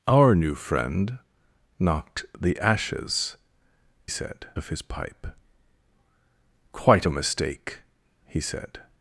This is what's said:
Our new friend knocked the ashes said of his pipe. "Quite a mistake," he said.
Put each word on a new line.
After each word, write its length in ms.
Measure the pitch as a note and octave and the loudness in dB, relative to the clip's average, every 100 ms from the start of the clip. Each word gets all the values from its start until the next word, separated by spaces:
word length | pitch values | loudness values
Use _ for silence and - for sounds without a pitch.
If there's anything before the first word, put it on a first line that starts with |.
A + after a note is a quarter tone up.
| - | 4
Our 280 | C3+ C3+ | 6 8
new 200 | F#2 D#2+ | 6 4
friend 640 | C#2 - C#2 A#1+ E2 G2+ B2+ _ _ _ _ _ _ | -2 -2 -2 0 -2 -2 -6 _ _ _ _ _ _
knocked 460 | F#2 E2 - - - - | 0 0 -4 -14 -14 -4
the 200 | F2 - | -2 0
ashes 800 | G#2 G#2+ - C2 - - - - _ _ _ _ _ _ - | 0 0 -2 -8 -6 -6 -6 -10 _ _ _ _ _ _ -12
said 420 | - - - - - | -10 -10 -12 -12 -12
of 120 | - | -8
his 120 | E2 | -10
pipe. 460 | - - - - E2+ - _ _ _ _ _ _ _ _ _ _ _ _ _ | -8 -10 -10 -12 -16 -16 _ _ _ _ _ _ _ _ _ _ _ _ _
"Quite 340 | - - G2+ | 0 6 6
a 60 | F2 | 4
mistake," 720 | C#2+ C#2+ - D2 D2 - - _ _ _ _ _ | -2 -4 -4 -4 -6 -14 -16 _ _ _ _ _
he 140 | D#2+ | -6
said. 420 | - - - - - _ | -6 -10 -12 -18 -20 _